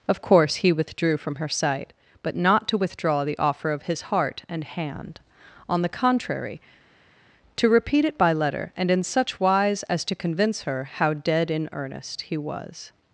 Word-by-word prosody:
Of 195 - +1
course, 160 -6 +6
he 185 - +4
withdrew 160 0 0
from 150 0 -7
her 155 +2 -5
sight, 140 -1 -2 0.3
but - - -4
not 190 +5 +4
to 220 - +3
withdraw 165 -6 -1
the 145 +1 -4
offer 150 +1 0
of 150 -1 -4
his 170 -2 -3
heart 195 -4 -1
and 165 -2 -6
hand; 150 0 -9 0.5
on 175 0 +1
the 175 - 0
contrary, 250 +5 -1 1.0
to 235 - +4
repeat 235 +6 +4
it 310 -1 -1
by 175 - +5
letter, 150 -3 -2
and 185 0 -1
in 185 0 +3
such 250 +8 -1
wise 195 +2 +3
as 175 -4 -2
to 195 - -2
convince 195 +5 -1
her 130 -2 -4
how 155 +3 0
'dead 160 +2 0
in 155 -1 -2
earnest' 135 -2 -8
he 165 - -6
was. 150 -1 -9
170 Hz, 185 wpm, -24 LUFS, 150-195 Hz, 1.0 s, course